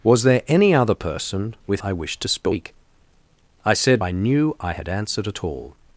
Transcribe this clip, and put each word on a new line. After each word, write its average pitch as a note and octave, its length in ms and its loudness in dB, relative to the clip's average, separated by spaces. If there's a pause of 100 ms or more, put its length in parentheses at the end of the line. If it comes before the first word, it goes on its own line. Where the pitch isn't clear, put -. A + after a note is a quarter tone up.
Was A2+ 200 4
there B2+ 240 4
any F#3+ 260 4
other A#2+ 220 4
person G2 600 -6 (120)
with G2 160 -2
I G2 100 -4
wished E2 300 -8
to - 60 -6
speak? - 460 -4 (880)
I A2 100 4
said A#2 300 2
I F#2 120 -2
knew C3 500 0
I F2 120 -4
had E2 160 -8
answered G#2 380 -6
at - 160 -8
all. B1+ 340 -8 (200)